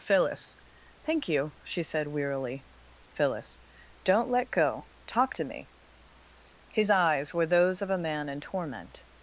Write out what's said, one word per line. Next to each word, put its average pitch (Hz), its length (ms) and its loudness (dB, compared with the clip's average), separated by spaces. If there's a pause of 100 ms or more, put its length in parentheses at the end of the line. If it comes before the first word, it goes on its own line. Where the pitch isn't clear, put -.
"Phyllis. - 540 0 (460)
Thank 311 260 -2
you," 147 220 0 (120)
she - 200 -4
said 151 240 -2
wearily.... 135 580 -4 (460)
"Phyllis, 131 480 0 (440)
don't 220 280 2
let 247 180 0
go! 143 380 2 (180)
Talk 262 300 0
to 180 100 -4
me!" - 260 -8 (1000)
His 208 200 0
eyes 165 460 2
were 165 120 2
those 180 340 4
of 190 100 -4
a 190 80 0
man 151 300 -2
in 143 100 -6
torment. 143 640 -8 (200)